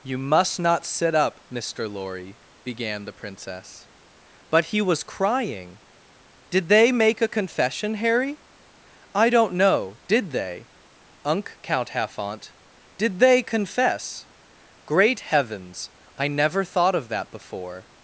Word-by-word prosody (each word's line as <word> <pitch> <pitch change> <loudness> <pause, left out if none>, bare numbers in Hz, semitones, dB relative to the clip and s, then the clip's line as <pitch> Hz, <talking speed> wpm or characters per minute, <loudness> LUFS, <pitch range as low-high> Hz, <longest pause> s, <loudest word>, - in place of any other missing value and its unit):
"You 130 -1 -6
must 155 +9 +2
not 170 -1 +2
sit 165 -1 -1
up, 155 -1 +1
Mister 120 -2 -6
Lorry," 95 0 -10 0.2
began 110 -4 -6
the - - -11
Princess, 95 -3 -13 0.6
but 160 +1 +4
he 210 - +2
was 180 -6 0
crying: 195 - -3 0.7
"Did 185 -1 0
they 220 +3 +8
make 225 -3 +3
a 225 - +2
confession, 210 - -2
Harry?" 240 +6 0 0.7
"I 220 +3 +5
don't 230 -4 +4
know. 180 - +2
Did 205 - +1
they, 90 -7 -6 0.6
Unc - - -3
Count - - -2
Halfont? 105 +1 -6 0.4
Did 200 -2 -2
they 255 0 +7
confess? 225 +2 -2 0.6
Great 195 +11 +4
heavens, 110 - -2 0.3
I 140 +1 0
never 150 +7 +1
thought 180 0 +2
of 120 -6 -5
that 110 - -5
before." 90 0 -12
170 Hz, 130 wpm, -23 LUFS, -, 0.7 s, they